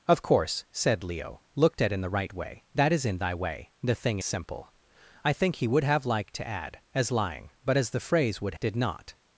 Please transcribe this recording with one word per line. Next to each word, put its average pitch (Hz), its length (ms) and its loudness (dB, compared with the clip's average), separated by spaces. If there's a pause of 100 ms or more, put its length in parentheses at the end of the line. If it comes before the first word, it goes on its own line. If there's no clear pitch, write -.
"Of 170 160 6
course," - 480 2
said 107 320 0
Leo, 85 380 -8 (140)
"looked 151 260 4
at 104 100 2
in 98 100 -2
the 92 80 -2
right 98 240 -2
way, 87 300 -10 (100)
that 143 180 4
is 147 140 0
in 95 140 0
thy 90 160 -2
way, 82 360 -6 (120)
the 123 100 2
thing 107 300 -2
simple." - 500 -8 (500)
I 147 100 2
think 185 240 0
he 123 100 0
would 139 160 4
have 143 220 0
liked 110 300 -2
to - 120 -8
add, 92 320 -8 (160)
"as 131 160 0
lying," 90 400 -2 (120)
but 131 140 2
as 127 140 0
the - 80 -2
phrase 139 420 2
would 98 180 -4
did 107 160 -2
not. 117 380 -4 (240)